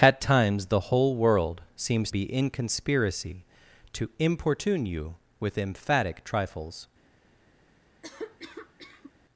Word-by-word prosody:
At 135 Hz, 0 st, +9 dB
times 105 Hz, -8 st, +3 dB
the 105 Hz, +1 st, +2 dB
whole 130 Hz, +7 st, +2 dB
world 100 Hz, -8 st, +2 dB
seems 110 Hz, -4 st, -1 dB
be 100 Hz, -1 st, -2 dB
in 130 Hz, +6 st, -1 dB
conspiracy 105 Hz, -, -2 dB, 0.5 s
to -, -, -5 dB
importune 160 Hz, +1 st, 0 dB
you 80 Hz, -4 st, -7 dB, 0.2 s
with 105 Hz, -3 st, -4 dB
emphatic 100 Hz, -3 st, -1 dB
trifles. 80 Hz, +1 st, -5 dB
110 Hz, 95 wpm, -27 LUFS, 95-135 Hz, 0.5 s, At